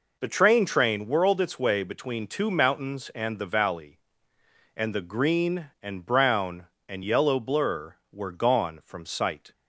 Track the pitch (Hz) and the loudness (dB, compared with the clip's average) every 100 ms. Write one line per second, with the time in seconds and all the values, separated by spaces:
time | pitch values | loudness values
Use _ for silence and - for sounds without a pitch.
0 | _ _ 123 - 196 233 196 151 120 104 | _ _ -8 4 6 6 4 4 2 0
1 | 104 151 190 185 180 - 127 101 92 - | -2 2 2 2 -2 0 2 2 -2 -8
2 | 127 117 104 - 214 175 131 139 135 139 | -6 -6 -6 -4 -2 2 2 2 -6 -8
3 | - 120 113 104 95 107 104 85 73 76 | -10 -6 -6 -4 -2 0 0 -2 -10 _
4 | _ _ _ _ _ _ _ - 110 104 | _ _ _ _ _ _ _ -6 -4 -4
5 | 90 107 147 170 175 180 147 _ 101 95 | -6 -2 0 0 -2 -4 -8 _ -10 -10
6 | 87 123 135 110 92 87 90 _ - 95 | 0 2 4 2 -2 -8 -16 _ -12 -8
7 | 95 120 151 131 113 147 131 82 80 _ | 0 2 2 0 0 -2 0 -4 -8 _
8 | _ 98 98 87 120 127 85 78 _ 90 | _ -8 -8 0 2 2 0 -8 _ -14
9 | 80 - 104 78 - _ | -10 -4 -4 -4 -16 _